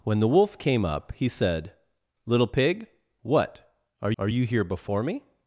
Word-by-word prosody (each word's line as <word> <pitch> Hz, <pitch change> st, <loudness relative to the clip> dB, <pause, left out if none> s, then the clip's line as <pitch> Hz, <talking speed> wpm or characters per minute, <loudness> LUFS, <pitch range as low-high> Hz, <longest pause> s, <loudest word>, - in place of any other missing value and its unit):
When 105 Hz, -1 st, 0 dB
the 110 Hz, -, +4 dB
Wolf 200 Hz, -, +5 dB
came 130 Hz, -, +1 dB
up 75 Hz, -5 st, -4 dB
he 130 Hz, -, -1 dB
said, 85 Hz, -4 st, -1 dB, 0.5 s
"Little 120 Hz, +1 st, +3 dB
Pig, 175 Hz, +12 st, +1 dB, 0.3 s
what! -, -, 0 dB, 0.3 s
are 100 Hz, -, -1 dB
are 95 Hz, -, -2 dB
you 125 Hz, +3 st, +1 dB
here 115 Hz, -3 st, +1 dB
before 100 Hz, +3 st, -4 dB
me? 280 Hz, -, -4 dB
115 Hz, 175 wpm, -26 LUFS, 100-135 Hz, 0.5 s, Wolf